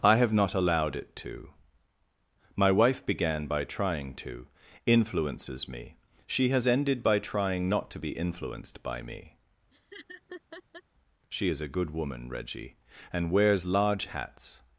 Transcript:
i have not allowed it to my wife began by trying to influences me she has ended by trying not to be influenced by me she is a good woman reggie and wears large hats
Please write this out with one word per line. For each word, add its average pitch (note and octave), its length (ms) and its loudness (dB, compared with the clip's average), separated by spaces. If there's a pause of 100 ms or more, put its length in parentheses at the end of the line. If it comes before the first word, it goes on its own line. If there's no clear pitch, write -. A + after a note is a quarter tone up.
i G#2+ 140 6
have A#2 160 2
not G#2 220 4
allowed E2 400 2
it - 220 -10
to A#1 340 -12 (1040)
my G2 160 6
wife A#2 340 4
began D#2 420 0
by D2 180 -2
trying D2+ 500 -4
to B1+ 320 -12 (380)
influences D#2+ 800 0
me A#1+ 300 -12 (280)
she C3 240 0
has B2+ 180 2
ended C3 340 2
by G#2+ 160 4
trying F#2+ 500 0
not - 240 0
to - 80 -8
be D2+ 120 -4
influenced C2+ 720 -6
by A#1+ 180 -6
me G#1+ 360 -14 (1900)
she G2 200 -2
is D2+ 120 -2
a D2+ 60 -4
good D#2+ 240 -2
woman C#2 380 -6
reggie A1+ 460 -10 (380)
and E2+ 180 0
wears G2+ 340 4
large G2+ 420 2
hats - 540 -10 (180)